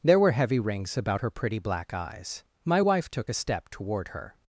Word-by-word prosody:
There 175 +5 +9
were 195 -2 +8
heavy 130 -3 +2
rings 100 -4 -3
about 100 0 0
her 115 - -2
pretty 110 -1 -3
black 95 -4 -4
eyes. 85 -2 -7 0.2
My 175 +2 +4
wife 195 -4 +4
took - - -5
a - - -2
step - - -2
toward 100 -1 -5
her. - - -11
110 Hz, 210 wpm, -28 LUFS, -, 0.2 s, There